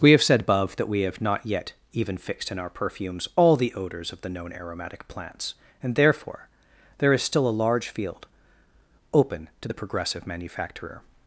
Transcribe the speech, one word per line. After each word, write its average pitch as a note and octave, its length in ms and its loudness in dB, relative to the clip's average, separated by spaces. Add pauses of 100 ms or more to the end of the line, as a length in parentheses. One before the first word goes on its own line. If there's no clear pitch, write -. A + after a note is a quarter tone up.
We D3 100 10
have D3+ 120 8
said A#2+ 180 4
above G2 360 0
that G#2 120 -4
we G#2 120 0
have F#2+ 200 -4
not G#2 240 -2
yet G2 280 -6 (200)
even G2+ 240 -2
fixed - 340 -8
in G2+ 60 -6
our F2+ 140 -8
perfumes F#2 640 -6
all E3+ 200 8
the B2 200 0
odors F2 360 -8
of F2+ 100 -16
the F#2 80 -8
known F2 220 -8
aromatic E2+ 560 -12
plants, - 460 -12 (300)
and B2 120 -2
therefore - 540 2 (480)
there C#3 160 4
is B2+ 80 2
still C#3 260 0
a A#2+ 40 2
large A2+ 360 0
field - 380 -8 (880)
open E2 360 2 (120)
to - 80 -8
the A#2 80 -6
progressive F2+ 540 -6
manufacturer. F2 720 -10 (240)